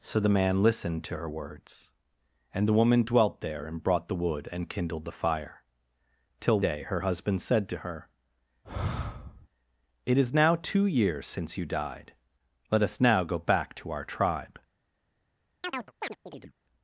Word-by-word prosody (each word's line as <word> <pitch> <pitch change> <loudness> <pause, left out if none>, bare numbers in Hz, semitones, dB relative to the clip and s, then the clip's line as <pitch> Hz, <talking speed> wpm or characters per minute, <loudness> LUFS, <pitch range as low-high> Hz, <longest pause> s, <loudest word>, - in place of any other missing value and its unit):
So 110 - -1
the 105 0 +3
man 95 -1 +3
listened 85 -8 +2
to 85 - -5
her 80 +1 -6
words, 80 +1 -11 0.6
and 100 +2 +1
the 110 - +4
woman 120 +2 +6
dwelt 115 -2 +3
there 75 -1 -6
and 80 0 -8
brought 90 -2 +1
the 100 - -2
wood 85 -4 -3
and 90 0 -6
kindled 85 -5 -5
the 85 - -7
fire, 80 -3 -3 0.8
till 110 -3 +3
day 80 -7 -1
her - - -3
husband 95 0 -1
said 110 -6 +2
to - - -5
her: - - -9 2.0
"It 125 +2 +3
is 130 -1 +3
now 155 +2 +6
two 200 +5 +1
years 100 - +1
since - - -4
you - - -3
died. 75 -4 -6 0.6
Let 110 0 +4
us 100 - +2
now 115 -8 +5
go 85 +1 -2
back 85 - +1
to - - -11
our - - -5
tribe. - - -2
95 Hz, 155 wpm, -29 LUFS, 80-115 Hz, 2.0 s, woman